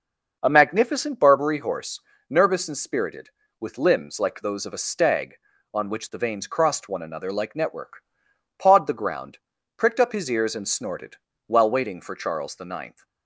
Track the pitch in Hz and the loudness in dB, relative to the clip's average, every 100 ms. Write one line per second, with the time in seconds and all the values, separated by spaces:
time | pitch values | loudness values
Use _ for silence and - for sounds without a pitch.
0 | _ _ _ _ 127 151 143 190 247 285 | _ _ _ _ 4 6 6 2 0 -2
1 | 294 269 143 135 147 147 113 71 - - | -6 4 6 6 2 -4 -4 -6 -8 -14
2 | _ _ _ 151 190 180 170 143 - 127 | _ _ _ 2 2 2 -4 -10 -6 -4
3 | 90 76 - _ _ _ 110 - 165 120 | -4 -8 -18 _ _ _ -10 -2 2 2
4 | 73 - 95 - 104 101 98 87 - - | 0 -2 -2 -2 -6 -6 -8 -8 -10 0
5 | 160 85 65 _ _ _ _ 107 101 110 | 2 2 -4 _ _ _ _ -6 -4 -6
6 | - 98 117 104 - - 160 - - 92 | -8 -6 -4 -4 -6 0 0 0 -8 -8
7 | 82 80 92 101 110 151 160 78 - - | -8 -8 -6 -4 -6 -4 -6 -6 -14 -20
8 | _ _ _ _ _ _ 190 190 143 113 | _ _ _ _ _ _ 6 6 6 -4
9 | 101 71 69 - _ _ _ _ 226 220 | -4 -6 -10 -18 _ _ _ _ 0 2
10 | 240 208 139 113 110 107 98 - 110 85 | 0 0 -2 0 0 -2 -6 -6 -6 -10
11 | - - _ _ _ 117 110 127 113 87 | -12 -20 _ _ _ 4 4 2 -4 -8
12 | - 92 98 80 73 - 90 87 62 _ | -12 -8 -4 -4 -6 -12 -12 -10 -12 _
13 | _ _ | _ _